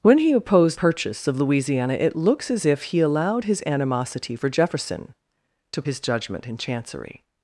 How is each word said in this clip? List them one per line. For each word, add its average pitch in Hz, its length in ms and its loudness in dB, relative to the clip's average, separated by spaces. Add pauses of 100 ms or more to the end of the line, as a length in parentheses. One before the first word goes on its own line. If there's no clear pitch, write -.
When 247 140 8
he 311 140 4
opposed 185 480 4
purchase - 500 0
of 131 100 -2
Louisiana 135 540 0
it 156 200 0
looks 196 380 0
as 226 140 -2
if 143 260 2
he 175 80 0
allowed 165 460 0
his 208 200 -2
animosity 131 680 -2
for 135 160 -4
Jefferson - 640 -2 (600)
to 147 120 -6
his 139 160 -6
judgment 110 460 -4
in 117 120 -10
chancery. - 680 -10 (180)